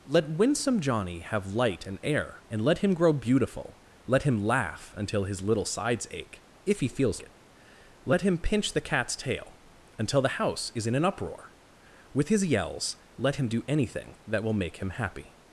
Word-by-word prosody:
Let 160 +3 +3
winsome 245 - +3
Johnny 110 - -1
have 95 +2 -4
light 115 -6 +1
and 95 0 -9
air, 150 -1 -1
and 110 -1 -3
let 165 +2 +5
him 200 -2 +3
grow 170 -2 +6
beautiful; 130 -1 0 0.3
let 135 +4 +4
him 120 -8 +2
laugh 115 +3 0
until 100 -1 -1
his 95 -1 -5
little 110 +1 +2
sides - - -1
ache, - - -12 0.2
if - - +2
he - - +1
feels - - 0
it; - - -20 0.7
let 180 0 +4
him 190 -3 +3
pinch 210 +4 0
the 155 - +1
cat's - - 0
tail - - -5 0.4
until - - +2
the - - 0
house - - -1
is 115 -2 -3
in 115 - +1
an 140 +6 +2
uproar 190 +1 -3 0.6
with 145 +8 +1
his 215 -3 +4
yells 100 - 0 0.2
let 135 +4 +1
him 130 -5 -1
do 115 0 -1
anything 140 -5 -1
that 110 +1 -1
will 110 0 0
make 95 -6 -2
him 95 - -5
happy. 95 - -7
125 Hz, 190 wpm, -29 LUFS, 105-165 Hz, 0.7 s, grow